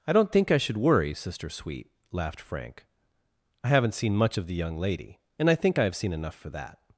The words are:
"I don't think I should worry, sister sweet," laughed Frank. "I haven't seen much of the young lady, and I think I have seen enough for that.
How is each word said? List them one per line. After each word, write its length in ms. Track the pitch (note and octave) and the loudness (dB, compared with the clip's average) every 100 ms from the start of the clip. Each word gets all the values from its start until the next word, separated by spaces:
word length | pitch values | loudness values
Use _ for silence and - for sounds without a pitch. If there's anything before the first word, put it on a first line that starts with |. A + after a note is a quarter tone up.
"I 80 | - | 4
don't 180 | G3 G#3 | 2 4
think 200 | G3 G3 | 2 4
I 60 | D3+ | 2
should 200 | - G#2+ | 2 0
worry, 360 | C#3 B2 D2 | 4 4 4
sister 360 | D2 F#2+ - D#2 | -4 -10 -8 -10
sweet," 400 | - D#2+ C2 - _ _ | -10 -10 -10 -12 _ _
laughed 300 | F2+ D#2 - | -6 -6 -8
Frank. 440 | - D2 A#1+ - _ _ _ _ _ _ _ _ | -10 -10 -10 -16 _ _ _ _ _ _ _ _
"I 60 | B2 | 2
haven't 240 | C#3 A#2 | 4 2
seen 220 | - A2+ | 0 0
much 220 | G2+ A2 - | 2 2 0
of 100 | F2 | -4
the 60 | |
young 240 | F2 E2 D#2+ | -4 -4 -2
lady, 420 | F#2+ F2+ - - _ - | -4 -4 -8 -20 _ -2
and 100 | D#3+ | 0
I 60 | |
think 240 | D#3+ G3 F#3 | 2 2 2
I 60 | |
have 120 | G#2 | 0
seen 180 | - G#2 | -2 -4
enough 220 | D#2 D#2 | -4 -6
for 140 | - D#2 | -10 -14
that. 300 | D#2 C2 - _ | -12 -12 -16 _